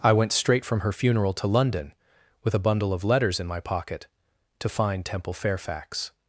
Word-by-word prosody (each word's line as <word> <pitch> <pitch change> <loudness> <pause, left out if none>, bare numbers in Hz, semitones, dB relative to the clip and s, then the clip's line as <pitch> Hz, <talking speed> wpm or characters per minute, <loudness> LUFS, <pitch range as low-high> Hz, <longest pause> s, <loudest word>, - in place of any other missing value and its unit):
I 110 -2 +8
went 110 0 +3
straight 125 0 +4
from 115 - 0
her 105 +1 -1
funeral 105 -3 +2
to 100 - -3
London, 115 - +1 0.5
with 115 - 0
a 110 - +3
bundle 105 -1 +1
of 90 +1 -4
letters 115 -5 +3
in 90 - -6
my 85 0 -5
pocket, - - -6 0.5
to - - -2
find 100 -4 -1
Temple 90 -1 -6
Fairfax. 95 0 -4
105 Hz, 190 wpm, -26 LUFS, 95-115 Hz, 0.5 s, I